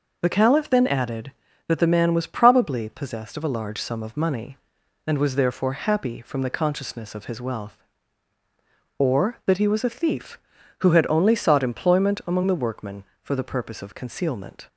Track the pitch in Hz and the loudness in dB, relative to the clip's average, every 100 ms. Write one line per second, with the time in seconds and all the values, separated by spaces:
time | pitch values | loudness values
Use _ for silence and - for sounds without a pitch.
0 | _ _ 175 202 220 294 294 254 254 139 | _ _ -2 4 4 4 4 2 4 0
1 | 120 113 127 _ _ _ - 160 165 170 | -2 -4 -8 _ _ _ -4 0 4 4
2 | 170 165 - - 240 254 202 127 107 - | 2 0 -2 6 6 6 2 -4 -6 -8
3 | 135 113 110 - 156 120 107 107 - 113 | -8 -8 -8 -6 -4 -2 -4 -6 -6 -6
4 | 110 147 165 127 110 - _ _ _ _ | -6 -4 -2 -4 -8 -16 _ _ _ _
5 | - 147 143 131 127 - 131 139 - 208 | -4 0 0 2 0 0 -4 -2 -2 -2
6 | 120 117 - 139 131 - 151 143 131 - | -2 -8 -8 -4 -4 -2 -2 -2 -8 -10
7 | 110 104 - 117 123 120 104 _ _ _ | -10 -10 -8 -8 -6 -6 -8 _ _ _
8 | _ _ _ _ _ _ _ _ _ _ | _ _ _ _ _ _ _ _ _ _
9 | 131 135 208 - - 185 208 214 240 - | 2 2 0 -2 -2 2 2 0 -2 -2
10 | 330 135 - - _ _ - _ 180 165 | -2 -2 -8 -20 _ _ -20 _ 4 4
11 | - 156 196 226 - 143 127 117 180 185 | 4 2 2 2 4 2 2 0 2 4
12 | 196 202 - 180 190 175 120 107 104 101 | 2 -2 -2 -2 0 0 -2 -4 -10 -10
13 | - _ - 135 127 131 117 107 101 - | -14 _ -6 -4 -2 -6 -6 -10 -12 -10
14 | 123 - 175 113 98 - - | -10 -4 -4 -4 -10 -16 -20